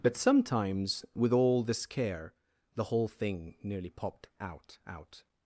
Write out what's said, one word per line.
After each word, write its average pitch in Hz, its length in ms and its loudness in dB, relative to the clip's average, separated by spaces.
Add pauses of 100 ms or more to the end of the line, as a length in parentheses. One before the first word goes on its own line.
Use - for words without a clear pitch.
But 120 160 2
sometimes, 104 960 2
with 117 180 2
all 127 300 4
this 113 240 -2
care, 90 480 -6 (400)
the 110 120 -2
whole 117 220 0
thing 90 540 -6
nearly 95 300 -6
popped - 380 -10 (100)
out 90 480 -12
out. - 360 -16 (220)